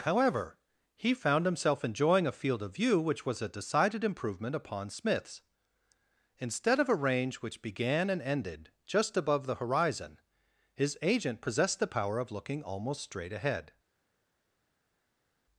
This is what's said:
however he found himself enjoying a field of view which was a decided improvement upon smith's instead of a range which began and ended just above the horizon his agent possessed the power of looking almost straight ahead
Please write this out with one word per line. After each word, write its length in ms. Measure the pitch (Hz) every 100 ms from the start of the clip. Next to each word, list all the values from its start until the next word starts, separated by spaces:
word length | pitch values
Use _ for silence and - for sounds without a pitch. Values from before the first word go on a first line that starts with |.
however 560 | 151 202 262 127 82 _ _ _ _
he 180 | _ 226
found 340 | 254 151 147 175
himself 380 | 175 160 143
enjoying 420 | 123 107 151 190 156
a 60 |
field 300 | - 139 120
of 140 | 104 92
view 260 | 247 190
which 240 | 160 151 -
was 160 | 117
a 80 | 107
decided 520 | 104 - 147 196 214
improvement 540 | 214 175 110 92 110 151
upon 340 | - 101 101
smith's 520 | - 220 151 - - _ _ _ _ _ _ _ _ _ _
instead 420 | 123 - 226 262
of 80 | 269
a 80 | 190
range 460 | 139 127 131 -
which 200 | 113 -
began 480 | 113 101 120 151 196
and 120 | 185
ended 500 | 127 143 95 78 80 _ -
just 320 | 196 214 196
above 280 | 151 143 131
the 100 | 117
horizon 640 | 120 139 165 104 78 76 _ _ _ _ _
his 240 | - 143 -
agent 400 | 160 240 143 113
possessed 380 | - 110 180 -
the 140 | 214
power 240 | 120 101 113
of 140 | 123
looking 320 | 101 - 147
almost 380 | 95 95 117 143
straight 320 | - 95 87
ahead 400 | 101 135 101 78 _ _ _ _ _ _ _ _ _ _ _ _ _ _ _ _ _ _